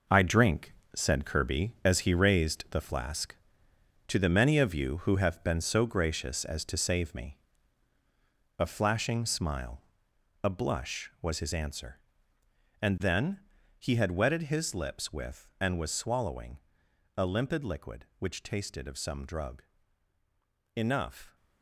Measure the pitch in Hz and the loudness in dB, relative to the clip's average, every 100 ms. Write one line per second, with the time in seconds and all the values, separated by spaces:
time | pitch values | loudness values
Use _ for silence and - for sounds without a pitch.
0 | _ 98 87 107 120 76 - - _ - | _ 6 6 6 6 2 -6 -20 _ -4
1 | - 71 69 76 65 67 104 - 95 90 | 2 2 2 0 2 0 -2 2 4 4
2 | - 87 98 95 80 - - 78 - 67 | 4 6 6 6 2 -2 -4 -6 -4 -6
3 | 62 80 - - _ _ _ _ _ _ | -4 -8 -8 -12 _ _ _ _ _ _
4 | - 107 90 92 131 151 123 80 65 82 | -2 2 4 6 6 4 2 0 -2 -2
5 | - 95 90 - 90 82 - 110 117 101 | 0 2 2 0 -2 -2 0 0 2 0
6 | 80 78 64 - - 80 - 92 - 90 | 0 -2 -6 -6 -6 -6 -4 -4 0 0
7 | 85 - 69 - _ _ _ _ _ _ | 0 -6 -12 -16 _ _ _ _ _ _
8 | _ _ _ _ _ - 98 - 104 110 | _ _ _ _ _ -4 -4 2 2 2
9 | - 117 117 - 85 69 62 58 _ _ | 0 -2 -2 -2 -2 -2 -6 -12 _ _
10 | _ _ _ _ 101 90 71 80 - - | _ _ _ _ -4 -2 -2 -2 -4 -10
11 | - _ 85 80 73 82 76 - 58 - | -12 _ -4 -4 -4 -4 -4 -8 -14 -18
12 | _ _ _ _ _ _ _ _ 107 90 | _ _ _ _ _ _ _ _ -2 0
13 | 95 87 151 196 _ _ _ _ - 117 | 2 2 0 -4 _ _ _ _ 0 2
14 | 98 87 120 165 147 151 165 101 69 - | 2 2 2 0 -2 -4 -2 -4 -6 -6
15 | - 76 62 - - _ 95 87 78 - | -8 -8 -8 -12 -20 _ -2 -2 -2 -4
16 | 113 123 104 62 58 60 _ _ _ _ | -2 -2 -2 -6 -12 -16 _ _ _ _
17 | _ - 92 101 135 160 117 76 - 57 | _ -2 0 0 -2 -4 -4 -6 -8 -16
18 | - _ 92 - - 104 - - 67 69 | -18 _ -6 -6 -6 -6 -6 -10 -10 -8
19 | - 71 65 80 69 65 _ _ _ _ | -8 -8 -6 -6 -8 -10 _ _ _ _
20 | _ _ _ _ _ _ _ - 113 135 | _ _ _ _ _ _ _ -2 0 0
21 | 64 - - _ _ _ | -4 -8 -20 _ _ _